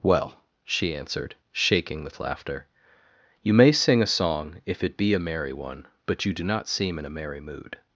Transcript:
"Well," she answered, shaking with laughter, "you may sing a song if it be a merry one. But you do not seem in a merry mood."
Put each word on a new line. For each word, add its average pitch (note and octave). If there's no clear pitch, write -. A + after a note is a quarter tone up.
"Well," F2
she E2+
answered, -
shaking D#2
with -
laughter, C#2
"you G#2+
may B2
sing C3
a G#2
song D#2
if -
it F2+
be G2+
a F#2+
merry D#2+
one. C2+
But -
you G2+
do E2+
not G#2
seem F#2
in D2
a C#2+
merry D2+
mood." D2